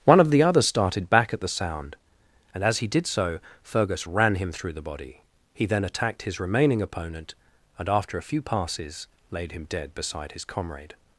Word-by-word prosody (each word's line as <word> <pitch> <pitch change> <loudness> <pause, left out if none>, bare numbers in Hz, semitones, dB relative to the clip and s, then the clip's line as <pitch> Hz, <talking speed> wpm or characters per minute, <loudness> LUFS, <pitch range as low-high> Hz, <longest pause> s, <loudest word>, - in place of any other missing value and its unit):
One 180 - +10
of 160 -4 +7
the 145 0 +8
others 175 +2 +6
started 95 -1 0
back 115 -1 +6
at - - -4
the - - -4
sound, 75 -4 -5 0.6
and 95 - -7
as 110 0 +3
he 115 - -3
did 160 +10 +1
so 85 - -1 0.2
Fergus - - -1
ran 105 +4 +3
him 95 -2 -4
through 85 +1 -8
the 80 - -11
body. 65 -3 -12 0.3
He - - -1
then 105 -2 0
attacked 105 +4 -3
his 95 -3 -6
remaining 115 +5 +3
opponent, 85 -4 -9 0.4
and - - -6
after 100 0 0
a - - -6
few 150 +1 -3
passes 85 - -5 0.2
laid 85 -2 -7
him 80 -3 -11
dead - - -7
beside - - -6
his - - -10
comrade. 75 -7 -9
95 Hz, 200 wpm, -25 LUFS, 85-115 Hz, 0.6 s, One